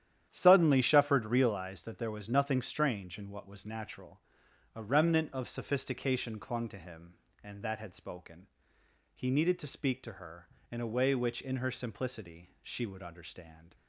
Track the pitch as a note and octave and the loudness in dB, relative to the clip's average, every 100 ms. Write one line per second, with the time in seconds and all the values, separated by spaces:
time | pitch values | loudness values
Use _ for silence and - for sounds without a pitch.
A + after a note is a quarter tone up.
0 | _ _ _ - F3+ F#3 E3 C3+ - D3 | _ _ _ 6 10 10 10 6 8 6
1 | - C3+ A2 B2+ B2 G2 F#2 F#2+ - A2 | 6 2 4 4 4 2 -6 -8 -10 -6
2 | A2+ G#2+ G#2 C3+ C#3 B2+ - - D3+ G#2+ | -4 -4 0 2 2 0 0 0 0 0
3 | F#2 - G2+ G2+ F#2+ G2+ G#2+ A2+ G#2+ - | -6 -10 -8 -10 -10 -12 -8 -6 -8 -10
4 | F2 F#2+ _ _ _ _ _ A2+ G#2 C#3 | -16 -18 _ _ _ _ _ -10 2 4
5 | E3+ D#3+ F3+ C3+ A#2+ - - C#3 - C3+ | 4 2 0 -6 -4 -6 -4 -4 -2 -4
6 | C3+ B2+ - G#2+ - A#2+ A#2 G2 F2 E2 | -2 -2 -4 -8 -6 -4 -4 -8 -12 -14
7 | E2+ - _ _ G#2 G2+ A2 G#2+ G#2+ - | -16 -20 _ _ -14 -8 -6 -6 -8 -10
8 | - F2+ - E2+ F#2+ _ _ _ _ _ | -10 -12 -12 -20 -20 _ _ _ _ _
9 | _ _ B2+ C3+ E3 F3+ D3 - C3+ B2 | _ _ 0 2 2 0 -4 -4 -2 -2
10 | - G2 E2+ F2 - - _ A#2+ A#2 A#2+ | -8 -12 -12 -14 -18 -20 _ -6 -2 2
11 | C3 C3+ A#2+ - C3 C3 B2+ - A#2 - | 2 2 0 -2 -4 -2 -2 -4 -8 -4
12 | B2+ - F2 E2+ F2 _ - - A2 F#2+ | -4 -4 -10 -16 -20 _ -12 -6 -4 -6
13 | F2+ E2+ E2 - E2 D#2+ E2+ - | -10 -12 -14 -12 -14 -18 -20 -20